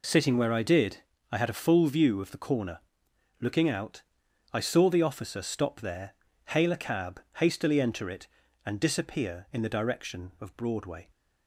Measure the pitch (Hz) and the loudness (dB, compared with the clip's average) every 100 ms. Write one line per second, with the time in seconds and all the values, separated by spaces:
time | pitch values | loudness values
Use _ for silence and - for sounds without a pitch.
0 | - 165 143 120 117 113 110 170 101 - | 2 2 4 2 2 0 4 4 4 -4
1 | _ _ _ 101 120 - - 170 160 147 | _ _ _ -2 -2 0 4 6 6 4
2 | 147 98 98 - - 127 98 85 _ _ | 4 2 -6 -10 -4 -2 -2 -10 _ _
3 | _ _ _ _ 120 160 165 101 107 - | _ _ _ _ -2 0 0 0 -6 -12
4 | _ _ _ _ _ 113 - 170 180 175 | _ _ _ _ _ -6 2 4 6 4
5 | 160 - - 101 - - 143 - 104 87 | 0 -2 -10 -8 -8 -4 -4 -4 -8 -8
6 | 98 _ _ _ - 156 170 170 - 104 | -12 _ _ _ -4 0 0 0 -4 -6
7 | 90 92 _ - 170 - 160 147 123 110 | -6 -12 _ 0 0 2 2 2 2 -2
8 | 98 95 - _ _ _ - 101 160 - | -8 -10 -14 _ _ _ -8 -2 0 0
9 | - 165 104 87 - 120 110 110 113 - | -4 -4 -4 -6 -8 -4 -2 -2 -2 -4
10 | - 92 90 - 101 - 120 110 95 82 | -8 -12 -12 -14 -16 -6 -4 -4 -6 -14
11 | - _ _ _ | -16 _ _ _